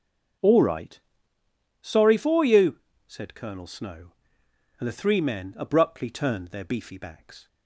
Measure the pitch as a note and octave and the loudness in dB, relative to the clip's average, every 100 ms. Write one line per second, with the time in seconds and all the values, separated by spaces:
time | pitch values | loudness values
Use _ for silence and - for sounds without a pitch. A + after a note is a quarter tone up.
0 | _ _ _ _ G3 A3+ A#2 D#2+ - - | _ _ _ _ 4 6 4 -2 -10 -20
1 | _ _ _ _ _ _ _ _ - A3 | _ _ _ _ _ _ _ _ -2 4
2 | G#3+ G#3+ D4 E4 C#4+ G#3+ F3+ - _ _ | 4 4 2 0 6 6 4 -2 _ _
3 | _ - G#2 - A2+ F#2+ F2 - G#2+ E2 | _ -14 -14 -12 -12 -12 -14 -12 -12 -14
4 | E2+ _ _ _ _ _ _ _ A#2+ A2+ | -20 _ _ _ _ _ _ _ -10 -4
5 | G3+ G#3 D3 G#2 F#2+ - - D3+ D#3+ - | -2 -2 -2 -6 -10 -12 -2 0 0 -4
6 | A#2+ - C#3+ G2+ F2 G2+ F#2 B2 - F#2+ | -12 -6 -6 -6 -8 -14 -8 -10 -10 -16
7 | F2+ D#2+ _ - _ _ | -16 -18 _ -20 _ _